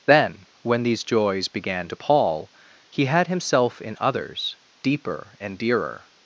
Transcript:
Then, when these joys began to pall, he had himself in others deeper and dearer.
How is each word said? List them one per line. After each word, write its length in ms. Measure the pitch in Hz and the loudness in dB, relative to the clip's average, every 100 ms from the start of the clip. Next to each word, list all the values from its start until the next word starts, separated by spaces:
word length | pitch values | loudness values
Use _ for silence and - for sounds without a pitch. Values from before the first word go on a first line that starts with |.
| - | 6
Then, 400 | 143 110 82 - _ | 6 4 -6 -20 _
when 180 | 120 120 | 0 0
these 220 | 120 113 | 2 0
joys 440 | - 117 104 95 90 | 0 2 2 0 -4
began 440 | 110 98 90 85 | -6 -6 -6 -6
to 80 | |
pall, 560 | - - 143 98 80 - - - - _ | -8 2 2 2 -2 -8 -20 -20 -20 _
he 200 | - 135 | -2 2
had 220 | 165 175 | 2 2
himself 520 | 180 - 135 123 - | -2 2 2 2 -2
in 160 | 113 107 | -12 -4
others 580 | 123 120 69 - - - _ _ | -2 -2 -8 -8 -10 -12 _ _
deeper 520 | 131 139 - 80 - - | -2 -2 -4 -8 -10 -12
and 160 | 101 98 | -12 -4
dearer. 480 | 113 117 76 53 - _ | 0 0 -2 -8 -18 _